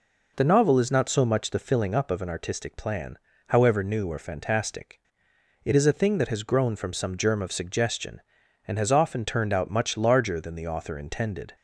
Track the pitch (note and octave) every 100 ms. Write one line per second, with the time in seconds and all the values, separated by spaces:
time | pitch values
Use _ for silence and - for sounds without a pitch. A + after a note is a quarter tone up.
0 | _ _ _ - C3+ G#3 G3+ C3 A#2+ C3+
1 | C3 - A#2+ A2 - G2+ - B2 G2 A#2
2 | - F2+ F2+ E2+ - - D#2 - A2 G2+
3 | C2 - _ _ _ A#2+ B2 G#2+ F#2+ A2
4 | F#2+ D2+ - D2+ - A2 - - - -
5 | _ _ _ _ _ _ - C#3 D3 -
6 | G3+ G3+ B2 G#2+ G#2+ C3 B2+ G#2+ F#2 F2
7 | F#2+ F#2 G#2+ G#2+ F2+ - F2+ A#2 A#2 -
8 | - A1+ _ _ _ _ - G2+ G#2 C#3
9 | D#3+ B2+ G#2+ A#2+ G#2+ F#2+ F2+ G#2+ A#2 -
10 | A2+ C3 A2 E2 E2 E2 E2 D#2+ - D2+
11 | C#2+ - A2 E2 - -